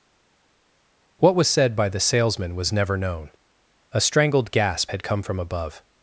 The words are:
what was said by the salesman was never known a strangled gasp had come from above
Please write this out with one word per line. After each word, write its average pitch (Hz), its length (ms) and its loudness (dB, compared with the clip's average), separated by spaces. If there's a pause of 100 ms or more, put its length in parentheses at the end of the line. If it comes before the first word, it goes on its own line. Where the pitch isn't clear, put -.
(1200)
what 180 160 6
was 175 120 4
said 131 280 2
by 104 140 0
the 95 100 -6
salesman 107 560 0
was 90 160 -4
never 98 240 0
known 87 320 -6 (640)
a 117 80 0
strangled 147 520 2
gasp 101 400 0
had 98 140 -6
come 104 200 -2
from 95 180 -6
above 85 460 -8 (180)